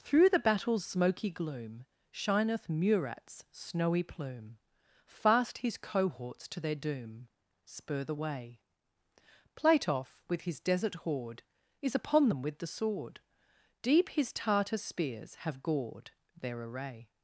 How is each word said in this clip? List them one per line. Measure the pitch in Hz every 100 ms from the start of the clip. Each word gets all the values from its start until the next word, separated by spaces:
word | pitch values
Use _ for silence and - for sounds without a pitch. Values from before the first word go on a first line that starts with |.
Through | - 285 370
the | 339
battle's | 226 208 - 226
smoky | - 185 180 185 208
gloom | 165 156 131 113 113 127 _ _
Shineth | - - 202 220 226 -
Murat's | 156 190 208 131 - - - -
snowy | - - 170 170 175
plume; | 175 - 139 123 110 117 _ _ _ _
Fast | _ - 214 240 247 -
his | 240 -
cohorts | - 196 190 117 123 - -
to | -
their | 151
doom | 151 151 139 113 110 123 _ _ _
Spur | - - - 143
the | 139
way. | 151 156 139 120 120 _ _ _ _ _ _ _ - _
Platoff, | - 302 320 - 135 135 _ -
with | 175
his | - 151
desert | - 180 202 170
horde, | 170 143 117 117 _ _ _ _
Is | 277
upon | 247 - 302 269
them | 143
with | 139 147
the | 170
sword; | - 220 196 123 - _ _ _ _ _ _
Deep | 240 311 359
his | - 254
Tartar | - 226 202 202 214
spears | - - 147 113 113 -
have | 165 131
gored | 165 151 117 - - _ _
Their | - 127 120
array. | 117 123 139 113 113 _